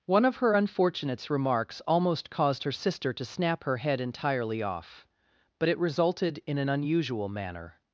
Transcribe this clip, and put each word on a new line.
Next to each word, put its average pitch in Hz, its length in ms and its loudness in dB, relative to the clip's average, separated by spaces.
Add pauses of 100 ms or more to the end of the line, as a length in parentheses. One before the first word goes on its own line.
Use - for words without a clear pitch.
One 202 200 4
of 262 120 2
her 233 160 4
unfortunates 180 760 0
remarks 131 580 0
almost 170 420 2
caused 143 340 0
her 143 80 -2
sister 135 420 -2
to 123 120 -6
snap 165 400 -2
her 131 120 0
head 131 240 -2
entirely 120 640 -2
off, 92 440 -8 (520)
but 160 100 2
it 165 100 2
resulted 170 680 0
in 143 120 -2
an 139 120 0
unusual 139 580 0
manner. 90 520 -8 (140)